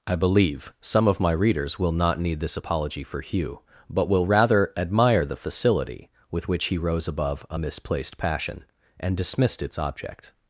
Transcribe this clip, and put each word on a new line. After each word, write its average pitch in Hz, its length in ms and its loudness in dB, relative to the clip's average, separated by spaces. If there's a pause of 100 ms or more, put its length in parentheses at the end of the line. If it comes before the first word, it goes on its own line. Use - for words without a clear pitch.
I 90 80 2
believe 92 640 0
some 110 260 2
of 98 120 2
my 87 120 2
readers 82 460 0
will 90 140 0
not 85 280 2
need 85 200 -2
this 82 180 -4
apology 76 480 -4
for 71 180 -8
Hugh; 80 380 -4 (300)
but 85 180 0
will 92 180 4
rather 104 500 4
admire 98 500 4
the 69 100 -6
facility 80 760 -2 (200)
with 85 180 -4
which 87 180 -2
he 90 120 0
rose 82 300 -2
above 73 420 -4
a 80 80 -6
misplaced - 640 -4
passion, - 460 -4 (360)
and 92 160 0
dismissed - 460 0
its 71 160 -6
object. - 540 -8 (180)